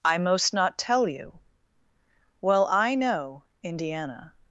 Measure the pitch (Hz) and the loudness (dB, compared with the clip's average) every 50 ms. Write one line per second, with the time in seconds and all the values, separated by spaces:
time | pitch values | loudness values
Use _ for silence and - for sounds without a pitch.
0 | - 160 165 175 180 180 185 185 - - - 196 185 185 - - - - 240 254 | 2 2 0 2 2 2 2 2 0 -2 0 0 0 0 -2 -6 -2 0 0 2
1 | 247 180 139 135 - - - - _ _ _ _ _ _ _ _ _ _ _ _ | 2 0 -4 -8 -12 -16 -18 -20 _ _ _ _ _ _ _ _ _ _ _ _
2 | _ _ _ _ _ _ _ _ - 190 196 196 196 - 185 196 220 240 269 262 | _ _ _ _ _ _ _ _ 0 2 4 4 4 4 4 2 2 2 0 0
3 | 262 254 214 160 139 135 135 147 _ _ _ _ - 175 170 165 165 156 156 160 | 0 0 0 -2 -4 -8 -12 -18 _ _ _ _ -10 -8 -6 -4 -4 -4 -4 -4
4 | 156 135 120 - - - _ _ _ _ | -6 -8 -10 -12 -16 -20 _ _ _ _